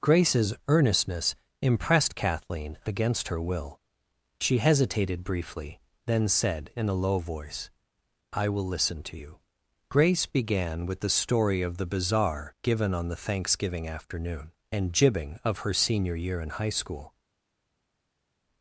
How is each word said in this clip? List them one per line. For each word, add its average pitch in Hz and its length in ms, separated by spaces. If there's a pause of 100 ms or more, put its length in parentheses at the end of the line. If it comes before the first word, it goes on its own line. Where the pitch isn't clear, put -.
Grace's 147 540 (120)
earnestness 110 680 (260)
impressed - 540
Kathleen 80 720
against 110 400
her 82 120
will. 82 400 (600)
She - 180
hesitated 107 680
briefly, 85 560 (280)
then 113 200
said 85 480
in 110 140
a 92 120
low 95 180
voice, 78 500 (640)
"I 104 160
will 101 160
listen 85 380
to - 140
you." 76 240 (500)
Grace 170 360
began 92 600
with 92 160
the 101 80
story 104 520
of 87 180
the 90 80
bazaar 90 760
given 110 300
on 87 160
the 85 80
Thanksgiving 87 720
afternoon 82 640 (180)
and 95 220
jibbing 92 500
of 107 160
her 101 140
senior 95 420
year 90 240
in 78 120
high 107 240
school. - 380 (1500)